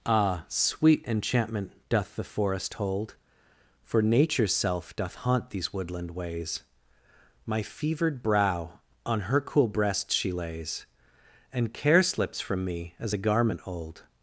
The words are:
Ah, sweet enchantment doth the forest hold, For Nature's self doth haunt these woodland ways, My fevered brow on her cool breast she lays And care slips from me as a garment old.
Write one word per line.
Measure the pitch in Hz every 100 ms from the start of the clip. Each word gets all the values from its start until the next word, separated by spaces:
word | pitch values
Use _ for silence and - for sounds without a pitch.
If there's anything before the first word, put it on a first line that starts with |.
Ah, | - 110 101 87 -
sweet | - - - 156 151
enchantment | 110 110 - 123 110 110 95 - _
doth | 110 95
the | -
forest | 95 - 101 95 -
hold, | - 101 98 107 - _ _ _ _ _ _
For | _ 117
Nature's | 107 117 156 - 104
self | - 98 90 -
doth | - 90
haunt | - 123 127 123
these | 98 -
woodland | 95 87 90 87
ways, | 87 87 82 82 - _ _ _ _ _ _ _ _
My | - 110
fevered | 104 - 151 156 165 135
brow | 110 104 101 87 82 - _ _
on | - 110
her | 92 139
cool | 139 151 117
breast | 101 104 98 -
she | - 95
lays | 90 82 82 78 - - _ _ _ _ _ _
And | 127 117
care | - 147 170
slips | 175 - 98 -
from | - 95
me | 92 85 85 _
as | 113
a | 98
garment | 104 107 117 113
old. | - 87 80 - - _